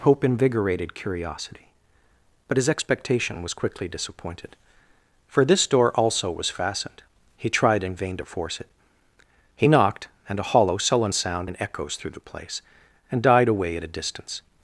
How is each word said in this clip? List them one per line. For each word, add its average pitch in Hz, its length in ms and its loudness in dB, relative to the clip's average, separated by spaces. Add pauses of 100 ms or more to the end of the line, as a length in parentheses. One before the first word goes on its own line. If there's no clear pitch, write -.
Hope 139 220 4
invigorated 113 720 0
curiosity, - 720 -10 (800)
but 123 100 0
his 131 100 0
expectation 123 760 -2
was 85 100 -8
quickly - 340 -6
disappointed, - 680 -12 (720)
for 139 180 4
this 185 220 2
door 123 260 4
also 110 380 0
was 82 180 -6
fastened. - 540 -6 (340)
He 117 140 -4
tried 107 320 4
in 92 120 -4
vain 92 220 -6
to 87 80 -10
force - 340 -8
it. - 100 -14 (880)
He - 120 4
knocked, 123 400 4 (200)
and 98 120 -6
a 101 100 -8
hollow 101 300 4
sullen 113 340 0
sound 90 380 -4
in 92 160 -10
echoes 76 340 -8
through - 140 -10
the 82 100 -14
place, - 420 -14 (480)
and 127 120 -2
died 123 260 6
away 90 300 0
at 82 60 -6
a 82 120 -12
distance. - 460 -10 (220)